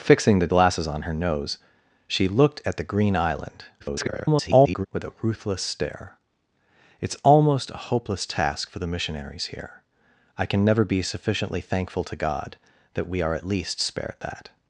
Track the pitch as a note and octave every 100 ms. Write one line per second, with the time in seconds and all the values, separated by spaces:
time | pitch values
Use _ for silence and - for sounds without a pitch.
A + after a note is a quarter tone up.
0 | - D3 - G2 E2+ F2+ F2+ F2+ D#2+ D2+
1 | E2 D#2+ F2 D2+ C#2+ - _ _ _ _
2 | _ - F#2+ G#2 C#3+ - G#2 F2+ E2 G2+
3 | G#2 F#2 E2 D2 - - - _ - C#2+
4 | - - - D3+ - B2+ C#3 - F#2+ F2+
5 | D2+ - A2+ G2+ G#2+ F#2 - - D2+ -
6 | - _ _ _ _ _ _ _ _ _
7 | A2+ - C3+ D3+ D3+ C3+ - - - A#2+
8 | A#2 G2 - - D2+ C#2+ - - F2 E2+
9 | - D#2 C#2 D#2 - - - - _ _
10 | _ _ _ - F#2 G2+ G#2 A2 G2+ F#2+
11 | F2+ - - G2+ G2+ F2+ - F#2+ F#2 F#2
12 | E2+ D#2 D#2+ C#2 - - _ _ _ -
13 | F2 F2+ D#2+ D#2+ E2+ G2 - - - -
14 | - - - - - _